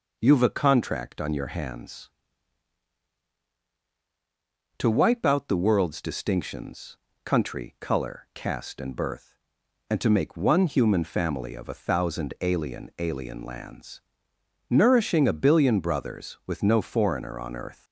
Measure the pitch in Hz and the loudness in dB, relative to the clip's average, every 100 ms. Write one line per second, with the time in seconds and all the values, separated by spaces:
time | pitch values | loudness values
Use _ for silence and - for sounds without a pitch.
0 | _ _ 117 139 120 - 139 131 - 67 | _ _ 4 6 4 2 4 4 2 -4
1 | 60 - 76 76 67 85 69 60 57 - | -4 -6 -4 -2 -4 -6 -6 -8 -14 -18
2 | - _ _ _ _ _ _ _ _ _ | -20 _ _ _ _ _ _ _ _ _
3 | _ _ _ _ _ _ _ _ _ _ | _ _ _ _ _ _ _ _ _ _
4 | _ _ _ _ _ _ _ _ 120 110 | _ _ _ _ _ _ _ _ 0 4
5 | 190 240 156 143 - 90 95 104 87 - | 2 2 2 0 0 0 2 2 0 -4
6 | 80 - - 92 - 64 - - - - | -8 -6 -2 -2 -2 -10 -12 -14 -20 -20
7 | _ _ - 135 104 69 58 _ - 101 | _ _ -2 0 0 -8 -10 _ -2 -2
8 | 62 - _ - - 65 - - 65 62 | -2 -10 _ -8 -6 -6 -8 -10 -8 -4
9 | 73 62 _ _ _ _ _ _ _ 107 | -6 -6 _ _ _ _ _ _ _ -2
10 | 117 104 78 85 101 165 185 135 113 92 | 2 2 0 -2 2 2 2 2 2 2
11 | 82 101 82 69 60 58 60 64 - 87 | 0 -2 -2 -4 -6 -10 -10 -8 -2 0
12 | 87 80 71 - 90 87 76 55 55 - | 0 -2 -6 -4 -2 0 -2 -8 -12 -6
13 | 85 69 62 58 57 60 50 57 - - | -4 -4 -8 -10 -10 -12 -14 -16 -18 -20
14 | _ _ _ _ _ _ _ 127 226 247 | _ _ _ _ _ _ _ 4 6 4
15 | - 165 131 78 139 165 135 104 82 73 | 4 2 2 4 4 4 4 2 0 -2
16 | 60 50 - - - 87 98 113 - 117 | -4 -12 -14 -14 -8 0 4 2 2 0
17 | 104 67 55 58 60 60 52 - _ | 0 0 -6 -8 -8 -8 -10 -16 _